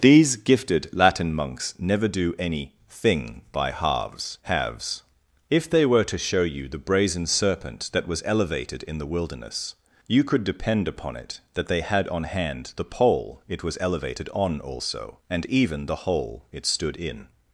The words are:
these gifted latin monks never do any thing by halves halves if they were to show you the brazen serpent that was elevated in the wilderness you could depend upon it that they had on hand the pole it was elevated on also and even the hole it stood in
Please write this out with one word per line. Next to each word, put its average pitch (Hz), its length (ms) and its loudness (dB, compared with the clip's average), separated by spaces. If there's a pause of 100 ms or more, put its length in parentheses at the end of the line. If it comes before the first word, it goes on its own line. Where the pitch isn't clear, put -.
these 143 340 10
gifted 107 560 2
latin 90 400 4
monks 71 460 -6
never 101 300 2
do 90 320 0
any 80 340 -4 (160)
thing 69 600 -2
by 69 180 -2
halves 64 720 -4
halves 62 600 -4 (460)
if 160 200 0
they 160 160 4
were 120 200 4
to - 120 -4
show 90 260 0
you 69 260 -4
the 76 80 -8
brazen 90 480 0
serpent 82 680 -2
that 90 160 -2
was 82 180 -4
elevated 80 580 -2
in 78 140 -8
the 76 80 -4
wilderness 71 680 -6 (320)
you 127 160 4
could 135 220 0
depend 104 420 0
upon - 300 -8
it - 240 -14 (140)
that 87 120 -2
they 87 140 0
had 98 260 0
on 85 160 -4
hand 78 540 -6
the 87 80 -6
pole 71 640 0
it 92 120 -6
was 82 200 -4
elevated 76 500 -4
on 90 300 -2
also 62 580 -10 (100)
and 85 180 -2
even 80 380 0
the 76 220 -4
hole 62 460 -2
it 71 120 -14
stood - 300 -2
in 69 320 -10 (260)